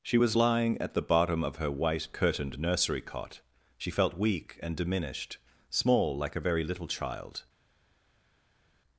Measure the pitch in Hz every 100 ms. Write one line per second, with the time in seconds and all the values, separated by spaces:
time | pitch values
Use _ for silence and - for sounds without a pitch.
0 | - 120 120 113 117 117 117 113 - 92
1 | 78 82 85 82 73 69 76 71 80 80
2 | - - 87 73 69 65 82 90 - 69
3 | - 64 - - _ _ _ _ - 95
4 | 95 85 110 90 - - 85 82 87 95
5 | 73 - - - _ _ _ - 127 123
6 | 82 71 73 85 87 82 80 90 85 -
7 | 67 53 50 - - _ _ _ _ _
8 | _ _ _ _ _ _ _ _ _